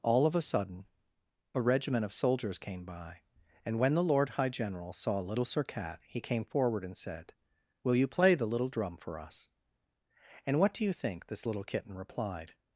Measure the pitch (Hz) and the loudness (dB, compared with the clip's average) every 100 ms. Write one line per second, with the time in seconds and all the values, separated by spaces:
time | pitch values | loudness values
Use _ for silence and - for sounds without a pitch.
0 | 120 120 151 170 - 104 95 90 - _ | 4 4 4 2 2 0 -2 -10 -14 _
1 | _ _ _ _ _ 135 117 131 139 123 | _ _ _ _ _ 0 2 2 2 -2
2 | 104 - 127 127 107 92 - 90 90 87 | 0 2 2 2 -2 -4 -6 -8 -8 -10
3 | 85 87 _ _ _ _ - 113 131 156 | -10 -14 _ _ _ _ -4 2 4 4
4 | 175 139 143 - 131 123 107 90 87 - | 4 4 2 0 0 0 -4 -4 -8 -4
5 | - 98 92 113 101 147 139 - 85 80 | -2 0 0 -2 0 -2 -2 -6 -6 -10
6 | _ 123 - 120 107 143 127 110 90 92 | _ -10 -4 -4 -2 0 0 0 -4 -6
7 | - 82 82 _ _ _ _ _ 127 123 | -6 -8 -12 _ _ _ _ _ 2 4
8 | 131 - 185 165 110 117 127 117 95 85 | 4 6 6 6 2 0 0 -2 -4 -4
9 | - 80 78 - - _ _ _ _ _ | -10 -10 -8 -12 -14 _ _ _ _ _
10 | _ _ - - - 143 190 - 208 180 | _ _ -20 -10 0 4 2 2 -2 -2
11 | 113 85 - 107 113 104 98 104 104 95 | -4 -4 -8 -6 -2 -4 -4 -6 -4 -12
12 | 95 - 104 87 82 _ _ | -8 -6 -4 -6 -12 _ _